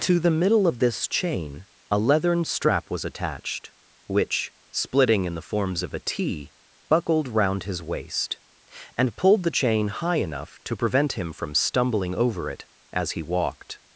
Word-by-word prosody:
To 180 -1 +4
the 175 0 +4
middle 190 +5 +4
of 145 -8 +1
this 120 -1 +2
chain 90 - -2 0.2
a 105 - +3
leathern 160 +9 +3
strap - - +1
was - - -3
attached, - - -5 0.3
which, - - 0 0.2
splitting 115 -8 +3
in 85 -1 -4
the 80 - -7
forms 95 -2 -2
of 85 - -7
a - - -2
T, 75 -2 -4 0.3
buckled 160 -3 +2
round 100 -4 +1
his 90 -3 -5
waist, 85 +1 -3 0.6
and 125 0 +1
pulled 190 +1 +5
the 170 - +1
chain 110 -7 +2
high 170 +11 -1
enough 75 - -4
to - - -3
prevent 140 +2 +2
him 85 -7 -5
from 75 -2 -7
stumbling 105 -3 +2
over 120 +1 0
it - - -11 0.3
as - - -1
he 80 - -5
walked. 90 +2 -3
115 Hz, 170 wpm, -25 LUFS, -, 0.6 s, pulled